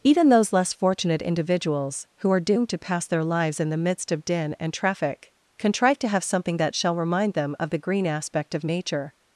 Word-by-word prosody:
Even 300 Hz, +3 st, +7 dB
those 225 Hz, -5 st, +6 dB
less 185 Hz, -1 st, +2 dB
fortunate 185 Hz, -4 st, +1 dB
individuals, 160 Hz, -5 st, -2 dB
who 195 Hz, -, +1 dB
are 190 Hz, -, +4 dB
doomed 210 Hz, +7 st, +1 dB
to 185 Hz, -, -3 dB
pass 175 Hz, 0 st, -3 dB
their 165 Hz, -2 st, 0 dB
lives 165 Hz, -1 st, -1 dB
in 160 Hz, -2 st, 0 dB
the 155 Hz, +1 st, -2 dB
midst 180 Hz, 0 st, -2 dB
of 160 Hz, -2 st, -2 dB
din 165 Hz, -4 st, -2 dB
and 160 Hz, 0 st, -5 dB
traffic, 190 Hz, -8 st, -2 dB, 0.3 s
contrive 250 Hz, +7 st, +3 dB
to 250 Hz, -, -1 dB
have 195 Hz, -5 st, 0 dB
something 180 Hz, -3 st, -1 dB
that 160 Hz, -2 st, 0 dB
shall 175 Hz, -3 st, +1 dB
remind 180 Hz, +4 st, 0 dB
them 145 Hz, -2 st, -2 dB
of 165 Hz, -, -3 dB
the 165 Hz, -, -1 dB
green 185 Hz, +4 st, -1 dB
aspect 155 Hz, 0 st, -4 dB
of 165 Hz, -, -4 dB
nature. 160 Hz, -4 st, -3 dB
170 Hz, 210 wpm, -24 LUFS, 160-190 Hz, 0.3 s, Even